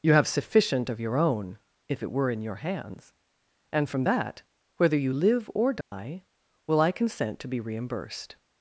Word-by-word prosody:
You 155 -1 +7
have 150 -1 +7
sufficient 140 - +3
of 115 -2 -4
your 115 +1 -3
own, 110 - +1 0.3
if - - -4
it - - -5
were 135 -1 +1
in 110 -2 -4
your 110 -2 -6
hands; 150 - -7 0.6
and 150 -1 +2
from 135 -2 -2
that, - - 0 0.3
whether 165 -3 +5
you 135 -2 +1
live 210 - +3
or 245 +6 +3
die, 135 - -10 0.4
will 155 0 +4
I 160 +2 +6
consent 215 - -2
to - - -10
be 125 -1 -3
reimbursed. 115 0 -7
135 Hz, 180 wpm, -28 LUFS, 115-165 Hz, 0.6 s, You